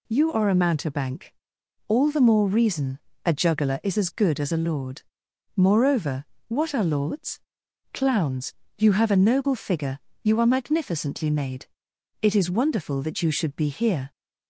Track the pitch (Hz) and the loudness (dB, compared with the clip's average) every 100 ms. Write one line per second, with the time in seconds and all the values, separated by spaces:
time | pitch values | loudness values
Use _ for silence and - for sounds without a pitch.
0 | _ 233 320 226 208 185 175 156 160 143 | _ 0 0 0 2 2 2 0 -2 -4
1 | 131 139 - _ _ _ _ _ - 226 | -6 -8 -14 _ _ _ _ _ -2 0
2 | 294 285 240 214 202 208 233 160 135 131 | 2 4 4 4 2 2 0 0 -6 -6
3 | - _ - 151 170 151 143 135 196 208 | -16 _ -4 0 0 0 -2 -2 -2 -2
4 | 185 - 190 147 143 165 165 151 131 135 | -4 0 0 0 -2 -2 -2 -4 -6 -12
5 | _ _ _ _ _ - 185 208 269 262 | _ _ _ _ _ 2 4 4 2 2
6 | 156 131 - - _ 240 320 262 175 143 | -2 -4 -8 -20 _ -4 -2 0 0 0
7 | 143 285 - - _ _ _ _ _ - | -2 -6 -10 -14 _ _ _ _ _ -2
8 | 269 233 147 131 - - - _ 214 196 | 0 2 0 -2 -8 -14 -20 _ 2 4
9 | 220 190 196 262 277 254 - 170 135 135 | 2 4 4 2 0 -4 -4 -4 -2 -6
10 | - - 214 220 233 262 - 320 - 165 | -12 -4 0 2 2 2 0 -4 -2 -4
11 | 143 - 156 151 135 131 - _ _ _ | -4 -4 -2 -2 -2 -8 -12 _ _ _
12 | _ _ 214 208 175 185 294 240 - 139 | _ _ 0 2 0 0 0 -2 -2 -4
13 | 147 - 165 - 156 - 147 - 226 156 | -4 -2 -2 -2 -4 -2 -4 0 0 0
14 | 135 _ _ _ | -6 _ _ _